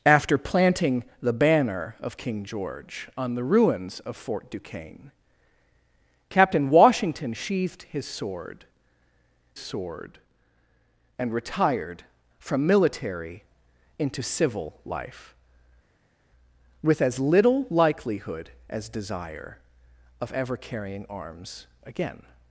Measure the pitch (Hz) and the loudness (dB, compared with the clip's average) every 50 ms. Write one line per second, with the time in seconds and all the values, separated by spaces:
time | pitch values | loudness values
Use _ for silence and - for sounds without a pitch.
0 | _ 147 151 147 - - 151 139 - - - 180 185 185 180 - 175 143 127 123 | _ 8 6 6 6 2 0 0 0 0 2 4 4 4 4 2 0 0 0 -2
1 | 117 - - _ - 120 117 117 147 151 160 156 135 113 95 92 80 110 113 - | -4 -8 -16 _ -2 -2 2 4 4 6 6 4 4 2 -2 -4 -6 -8 -8 -8
2 | - 123 - - - 131 110 104 101 101 117 104 95 78 65 73 - - - - | -10 -10 -10 -8 -8 -6 -6 -6 -6 -8 -6 -6 -6 -6 -8 -10 -14 -14 -14 -14
3 | - - _ - 131 123 120 123 123 131 185 233 233 180 113 92 92 92 - - | -14 -12 _ -6 -4 -2 -2 -2 0 4 6 6 6 6 4 0 -4 -10 -12 -10
4 | - 113 113 - - - 110 92 - - - 98 - - - 90 80 78 - - | -10 -12 -12 -10 -6 -6 -6 -6 -6 -8 -12 -12 -10 -10 -12 -12 -12 -14 -16 -20
5 | 135 139 _ _ _ _ _ _ _ _ _ _ _ _ _ _ _ _ _ _ | -20 -20 _ _ _ _ _ _ _ _ _ _ _ _ _ _ _ _ _ _
6 | _ _ _ _ _ _ - 190 190 185 - 156 143 135 143 165 202 247 233 - | _ _ _ _ _ _ 4 4 6 6 6 0 2 6 8 10 10 10 8 4
7 | - 170 143 - 151 120 113 - - - 196 185 185 170 - - - _ - 147 | -2 -4 -4 -4 -6 -6 -6 -6 -6 -4 -2 -2 -2 -2 -6 -10 -20 _ -8 -8
8 | 120 - - - 127 101 95 87 80 - - - - _ _ _ _ _ _ _ | -8 -8 -8 -8 -6 -6 -6 -8 -10 -12 -14 -18 -20 _ _ _ _ _ _ _
9 | _ _ _ _ _ _ _ _ _ _ _ - - - - 107 92 85 80 - | _ _ _ _ _ _ _ _ _ _ _ -16 -12 -8 -8 -6 -6 -6 -8 -10
10 | - - - - _ _ _ _ _ _ _ _ _ _ _ _ _ _ _ _ | -12 -14 -16 -20 _ _ _ _ _ _ _ _ _ _ _ _ _ _ _ _
11 | _ _ _ - 123 120 110 117 - - - 190 196 151 135 104 78 85 87 - | _ _ _ -6 -4 -2 -2 -4 -4 -6 -2 0 2 2 2 0 -4 -8 -12 -16
12 | - _ _ _ _ _ _ _ - - 156 131 143 165 196 202 180 147 - - | -18 _ _ _ _ _ _ _ -6 -4 -2 0 4 4 4 6 4 2 0 -2
13 | 139 104 90 85 82 82 87 101 _ _ _ _ _ _ _ _ _ _ _ - | -8 -8 -6 -6 -8 -10 -12 -16 _ _ _ _ _ _ _ _ _ _ _ -4
14 | 151 135 - - 123 - - - 175 135 107 101 80 76 - _ _ - 82 71 | -4 -4 -2 -6 -6 -6 -2 0 0 0 0 -6 -8 -8 -12 _ _ -8 -8 -8
15 | 62 - - - - - _ _ _ _ _ _ _ _ _ _ _ _ _ _ | -8 -10 -16 -20 -20 -20 _ _ _ _ _ _ _ _ _ _ _ _ _ _
16 | _ _ _ _ _ _ _ _ _ _ _ _ _ _ _ _ - 151 151 - | _ _ _ _ _ _ _ _ _ _ _ _ _ _ _ _ 2 2 2 4
17 | 139 127 120 127 135 143 165 190 208 247 254 277 262 - 170 165 165 156 151 - | 2 0 0 0 0 4 4 6 6 6 4 2 -2 0 2 4 4 4 2 0
18 | - 123 104 98 - 107 82 80 85 - - - - - - 113 107 113 110 113 | -4 -6 -6 -6 -6 -8 -10 -10 -10 -14 -20 -20 -14 -10 -8 -8 -8 -6 -8 -8
19 | 101 - 98 90 87 80 78 76 - - - _ _ _ _ _ _ _ _ _ | -6 -6 -8 -8 -8 -10 -12 -14 -14 -16 -18 _ _ _ _ _ _ _ _ _
20 | _ _ _ _ 123 117 - 131 131 123 127 117 - - 135 110 101 98 98 101 | _ _ _ _ -10 -6 -6 -6 -4 -4 -6 -8 -8 -10 -8 -8 -8 -8 -10 -10
21 | 104 - 101 98 78 82 80 85 95 - - - - _ _ _ _ - - - | -10 -10 -10 -10 -10 -12 -12 -14 -16 -16 -16 -18 -20 _ _ _ _ -12 -8 -8
22 | 175 101 - - - - _ _ _ _ | -8 -8 -8 -14 -20 -20 _ _ _ _